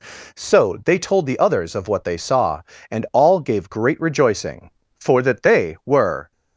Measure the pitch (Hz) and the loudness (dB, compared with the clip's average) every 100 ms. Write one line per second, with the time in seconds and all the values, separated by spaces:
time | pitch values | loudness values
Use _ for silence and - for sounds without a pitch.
0 | - - - - - 196 110 95 - 180 | -20 -20 -20 -16 2 2 2 -2 -2 -2
1 | - 196 139 127 196 120 82 104 95 95 | 0 -2 -2 0 0 0 -4 -8 -4 -4
2 | - 85 - 131 95 76 - - - 110 | -2 -6 -2 0 0 -4 -12 -20 -10 -8
3 | - 120 151 190 131 107 85 110 117 165 | -2 2 4 2 0 -4 -4 -2 -2 -2
4 | 165 143 127 101 82 64 - _ _ _ | -4 0 0 0 -8 -12 -20 _ _ _
5 | - 127 127 120 180 220 87 76 - 139 | 0 2 2 0 2 2 0 -8 0 0
6 | 98 69 78 _ _ | 2 -4 -10 _ _